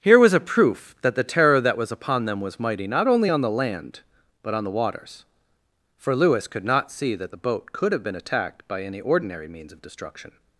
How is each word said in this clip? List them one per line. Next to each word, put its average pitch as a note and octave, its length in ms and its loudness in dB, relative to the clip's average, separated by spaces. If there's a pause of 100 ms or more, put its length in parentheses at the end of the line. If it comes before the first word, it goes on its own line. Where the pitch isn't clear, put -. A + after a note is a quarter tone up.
Here A3 140 10
was A#3 160 8
a E3+ 60 4
proof - 640 0
that B2+ 100 0
the B2+ 100 -2
terror D3 380 4
that A#2 160 0
was A2+ 140 -4
upon A#2+ 340 -4
them G#2 160 -4
was G2 180 -8
mighty G#2+ 280 -4
not D3+ 200 -2
only A#3 220 2
on D#3+ 140 0
the A#2+ 80 0
land A2 500 -6 (420)
but G#2+ 120 -6
on A2 100 -4
the G2 80 -6
waters; G#2+ 540 -6 (720)
for C3 180 -2
Lewis C3+ 320 2
could G2+ 160 -8
not B2+ 260 0
see B2+ 260 -4
that F2+ 180 -10
the F#2+ 60 -18
boat A2 360 -6
could G3+ 200 -2
have C3 100 -4
been G2 120 -6
attacked F#2+ 520 -6
by F#2+ 160 -6
any G2 180 -10
ordinary F#2+ 480 -4
means D#2+ 240 -16
of D#2 80 -20
destruction. - 540 -16 (260)